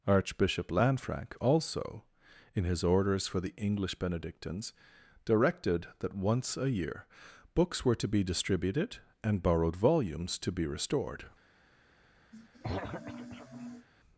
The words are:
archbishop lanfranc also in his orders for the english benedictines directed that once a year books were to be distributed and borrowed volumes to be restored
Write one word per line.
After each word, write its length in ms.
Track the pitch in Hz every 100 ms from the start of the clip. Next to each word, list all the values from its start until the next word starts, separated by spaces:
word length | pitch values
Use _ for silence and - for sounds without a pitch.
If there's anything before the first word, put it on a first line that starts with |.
| -
archbishop 600 | 98 - - 95 - 87
lanfranc 640 | 87 123 131 - 73 - -
also 640 | 117 160 - - - - _ _ _ - -
in 80 | -
his 200 | 87 87
orders 440 | 87 92 98 98 -
for 140 | 95
the 120 | 90 -
english 380 | 104 101 95
benedictines 760 | - 90 85 85 - - 85 - _ - - _ -
directed 640 | - 110 135 - 104 85 - -
that 160 | -
once 420 | 98 95 120 - -
a 120 | 135
year 360 | 110 80 - - - - - -
books 300 | - 180 -
were 120 | 131
to 120 | 113 107
be 160 | 104
distributed 760 | 92 90 - 92 90 123 202 - _ _
and 200 | 110 104
borrowed 320 | 90 82 82
volumes 640 | 87 117 165 98 76 90 -
to 120 | -
be 140 | 87
restored 640 | 78 73 - 147 101 - - - _ _ _ _ _ _ _ _ _ - - - - 190 - - - - - - - 240 240 240 _ _ _